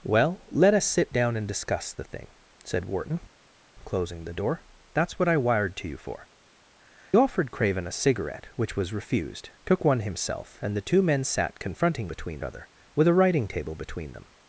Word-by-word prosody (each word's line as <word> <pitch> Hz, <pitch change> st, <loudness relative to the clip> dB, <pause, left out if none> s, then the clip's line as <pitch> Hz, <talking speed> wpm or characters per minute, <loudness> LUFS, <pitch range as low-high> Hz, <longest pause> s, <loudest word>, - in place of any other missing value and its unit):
"Well, 115 Hz, -, +2 dB
let 195 Hz, +3 st, +7 dB
us 205 Hz, -, +4 dB
sit -, -, +2 dB
down 120 Hz, -2 st, +2 dB
and 105 Hz, -2 st, -4 dB
discuss 100 Hz, -, -3 dB
the -, -, -9 dB
thing," -, -, -14 dB, 0.3 s
said -, -, -3 dB
Wharton, 165 Hz, +3 st, -4 dB, 0.7 s
closing 85 Hz, -2 st, -4 dB
the 85 Hz, -, -9 dB
door, -, -, -3 dB, 0.3 s
"that's 160 Hz, +3 st, 0 dB
what 180 Hz, -2 st, +2 dB
I 165 Hz, -, +5 dB
wired 105 Hz, -, +1 dB
to 95 Hz, -, -6 dB
you 75 Hz, -, -8 dB
for." -, -, -12 dB, 0.9 s
Offered 215 Hz, -, +4 dB
Craven 95 Hz, -7 st, 0 dB
a -, -, -9 dB
cigarette, 130 Hz, -5 st, 0 dB
which -, -, -3 dB
was 100 Hz, +1 st, -2 dB
refused, 105 Hz, 0 st, -4 dB, 0.2 s
took 185 Hz, -1 st, +3 dB
one 135 Hz, -5 st, +5 dB
himself, 100 Hz, -5 st, -5 dB
and 105 Hz, 0 st, -3 dB
the 100 Hz, -, -4 dB
two 185 Hz, +2 st, +6 dB
men 145 Hz, -7 st, +2 dB
sat 130 Hz, -, -1 dB
confronting 160 Hz, -, -1 dB
between 85 Hz, -, -9 dB
other -, -, -9 dB, 0.3 s
with 155 Hz, +2 st, +6 dB
a 170 Hz, -, +7 dB
writing 180 Hz, -, +5 dB
table 80 Hz, -4 st, -6 dB
between -, -, -10 dB
them. -, -, -17 dB
120 Hz, 185 wpm, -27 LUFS, -, 0.9 s, let